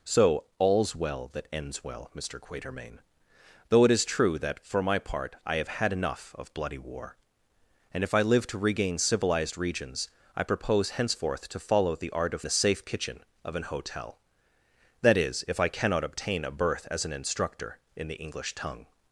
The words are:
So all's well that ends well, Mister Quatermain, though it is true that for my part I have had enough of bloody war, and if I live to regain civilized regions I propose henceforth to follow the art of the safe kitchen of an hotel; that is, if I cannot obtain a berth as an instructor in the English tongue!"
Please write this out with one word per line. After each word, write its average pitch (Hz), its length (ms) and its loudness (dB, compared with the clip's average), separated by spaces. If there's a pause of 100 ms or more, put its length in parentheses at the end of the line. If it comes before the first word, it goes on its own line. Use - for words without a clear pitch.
So 90 420 4 (120)
all's 98 380 4
well 71 380 -6
that - 200 -8
ends 71 300 -8
well, 62 320 -12
Mister - 240 -10
Quatermain, 127 600 -14 (680)
though 120 160 10
it 120 60 8
is 117 120 4
true 87 360 2
that 73 260 -6
for 98 160 0
my 95 160 0
part 67 380 -6 (100)
I 80 120 -2
have 76 100 -2
had 104 260 -2
enough 90 460 -6
of - 160 -14
bloody 71 240 -6
war, 64 380 -14 (760)
and 92 100 0
if 98 120 0
I 107 80 6
live 113 240 4
to - 100 -8
regain 98 400 0
civilized 85 600 0
regions 80 500 -4 (260)
I 90 80 -2
propose 101 480 0
henceforth 80 580 -4
to 95 100 -10
follow 92 360 2
the 82 140 -8
art 85 240 -2
of - 100 -8
the 76 60 -6
safe - 360 2
kitchen - 400 -8 (180)
of 82 120 -8
an 85 80 -4
hotel; - 580 -8 (800)
that 113 160 8
is, 69 320 0
if 87 100 -2
I 87 80 4
cannot 85 380 2
obtain 82 400 -4
a 69 60 -6
berth 76 380 0
as 85 140 -4
an 80 80 -4
instructor 69 680 -6 (140)
in 80 140 -8
the 78 80 -6
English 69 380 -8
tongue!" 62 320 -8 (260)